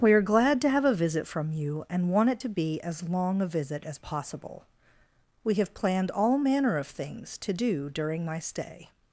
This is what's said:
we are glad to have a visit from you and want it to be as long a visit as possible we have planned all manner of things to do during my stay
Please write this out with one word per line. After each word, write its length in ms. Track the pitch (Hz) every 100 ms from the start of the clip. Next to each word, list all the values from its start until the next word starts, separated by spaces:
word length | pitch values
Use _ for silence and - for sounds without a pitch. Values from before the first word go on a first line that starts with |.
we 120 | 220
are 80 | 214
glad 400 | 202 220 254 277
to 80 | 285
have 140 | 277
a 120 | 277
visit 320 | 196 165 156 -
from 240 | 165 156
you 340 | 156 147 151 -
and 220 | 180 180
want 220 | 190 233
it 100 | 254
to 80 | 247
be 320 | 190 160 156
as 220 | 170 160
long 380 | 170 180 180 190
a 40 | 185
visit 380 | 160 139 147
as 140 | 160 143
possible 680 | - 151 - - - - _ _ _ _ _ _ _ _
we 120 | 220
have 180 | 202 196
planned 360 | - 196 185 190
all 280 | - 220 269
manner 400 | 269 277 269 156
of 100 | 139
things 500 | - 143 143 - -
to 140 | -
do 360 | 175 240 156 143
during 360 | 143 156 165
my 140 | 165 160
stay 520 | - - - 175 170 _ _